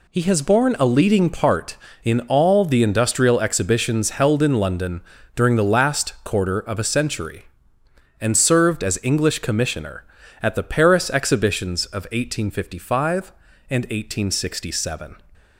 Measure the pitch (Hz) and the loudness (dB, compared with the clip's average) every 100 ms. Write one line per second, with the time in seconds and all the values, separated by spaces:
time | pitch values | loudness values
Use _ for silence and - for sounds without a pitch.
0 | _ 180 170 175 139 208 254 - 123 123 | _ -4 0 0 2 4 4 2 2 4
1 | 190 208 170 - 143 87 - - - - | 4 4 2 2 2 0 -4 -16 -20 -6
2 | 117 120 120 135 170 202 180 123 113 101 | -2 -2 0 2 4 4 4 2 4 2
3 | 120 - 123 120 107 - 95 113 - 113 | 0 2 2 2 0 -2 0 0 0 -2
4 | 104 - 139 151 151 123 95 90 90 87 | -2 0 2 2 2 2 0 -2 -4 -8
5 | - - - - 120 117 101 113 139 143 | -12 -20 -12 0 2 2 2 2 2 -2
6 | - - - 104 95 98 - 113 110 143 | -8 -10 -4 -2 0 -4 -6 -6 -2 -2
7 | 151 - 80 - - _ _ _ _ _ | -2 -6 -10 -14 -20 _ _ _ _ _
8 | _ _ 110 110 - 165 170 160 95 - | _ _ -2 0 2 4 2 0 -4 -2
9 | 127 151 151 - - 107 123 - 73 64 | 0 2 0 -2 -4 -2 -2 -4 -12 -16
10 | - - - - 110 - - - 165 180 | -20 -20 -20 -6 -4 -4 -4 2 4 4
11 | - 135 - 120 104 - 92 90 - 104 | 0 -4 0 0 0 -2 -4 -6 -6 -10
12 | - 117 120 - 104 104 - 90 - 123 | -6 -6 -6 -6 -4 -6 -10 -12 -4 -2
13 | 151 180 185 _ _ _ - 127 117 110 | 0 -4 -6 _ _ _ -6 -4 -4 -8
14 | 110 - 98 - 92 - 87 - 85 78 | -6 -4 -2 -2 -6 -8 -8 -8 -8 -10
15 | 76 - _ - _ | -14 -20 _ -20 _